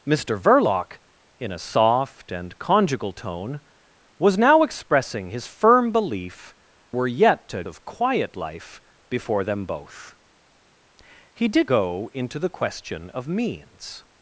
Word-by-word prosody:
Mister 145 -6 0
Verloc, 95 - +4 0.4
in - - -8
a - - -9
soft 120 +4 +1
and 90 0 -9
conjugal 175 - +1
tone, 95 +13 -9 0.6
was 195 +3 +4
now 295 +8 +8
expressing 125 - -1
his 120 +3 -8
firm 235 +2 +5
belief 155 - -4 0.3
were 125 +1 -1
yet 120 - +3
a - - -6
of - - -14
quiet - - -2
life - - -11 0.3
before 110 -5 -2
them 100 -2 -4
both. - - -12 1.2
He 235 - 0
did 320 +8 +2
go 90 - -1
into 125 +1 -7
the 185 +3 -3
question 85 - -7
of 130 -1 -9
means. 220 +7 -7
125 Hz, 130 wpm, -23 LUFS, -, 1.2 s, now